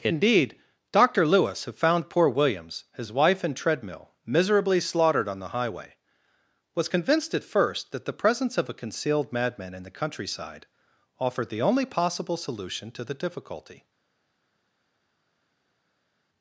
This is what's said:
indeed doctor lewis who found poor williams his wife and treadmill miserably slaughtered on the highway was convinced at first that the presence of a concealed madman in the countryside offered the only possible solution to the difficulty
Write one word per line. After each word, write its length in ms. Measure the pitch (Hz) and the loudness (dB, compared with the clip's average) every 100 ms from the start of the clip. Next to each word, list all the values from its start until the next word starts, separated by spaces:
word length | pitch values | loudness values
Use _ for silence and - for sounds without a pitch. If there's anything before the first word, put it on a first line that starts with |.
indeed 540 | 107 160 208 214 123 - _ _ _ | 2 4 4 4 2 -4 _ _ _
doctor 360 | 196 240 208 151 | 4 4 4 4
lewis 380 | 190 113 92 | 4 4 -2
who 60 | - | -10
found 380 | - 165 170 - | 0 2 2 0
poor 180 | 175 160 | 2 2
williams 580 | 120 147 92 82 - _ | 4 0 0 -8 -16 _
his 160 | - 107 | -12 -6
wife 320 | 120 160 185 | 2 2 2
and 120 | 170 | -2
treadmill 540 | 135 165 151 104 80 - _ | -2 -2 -2 -6 -12 -16 _
miserably 540 | - 143 185 208 190 185 | 0 2 4 2 2 0
slaughtered 480 | 170 170 160 135 101 | 0 2 2 2 -2
on 120 | 98 | -6
the 100 | 92 | -6
highway 460 | 123 120 87 71 _ _ _ _ _ _ _ _ | -4 -4 -6 -14 _ _ _ _ _ _ _ _
was 160 | - 165 | -6 -2
convinced 480 | 180 160 311 - | -2 2 0 0
at 80 | 156 | -6
first 480 | - 202 117 92 - | 0 2 2 -2 -8
that 140 | - | -8
the 80 | - | -8
presence 440 | - 208 240 254 - | 0 0 2 -2 -2
of 120 | 147 | -4
a 100 | 117 | -8
concealed 540 | 113 - 151 151 135 | -10 -6 0 0 0
madman 420 | 123 123 120 92 | -2 -2 -4 -12
in 80 | 92 | -10
the 80 | 92 | -14
countryside 760 | - 151 - 98 - 80 76 - _ _ _ _ _ | -8 -8 -6 -10 -8 -12 -14 -20 _ _ _ _ _
offered 300 | 127 127 113 | -4 -2 -6
the 120 | 107 | 0
only 240 | 143 254 | 2 2
possible 520 | 262 - 175 - 175 170 | 0 -2 -2 -2 -6 -6
solution 540 | - 110 90 - 104 | -6 -8 -8 -10 -10
to 100 | - | -12
the 120 | 117 | -10
difficulty 720 | 135 175 127 - 80 - - _ _ _ _ _ _ _ _ _ _ _ _ _ _ _ _ _ _ _ _ _ _ _ _ _ _ | -6 -6 -8 -12 -14 -14 -20 _ _ _ _ _ _ _ _ _ _ _ _ _ _ _ _ _ _ _ _ _ _ _ _ _ _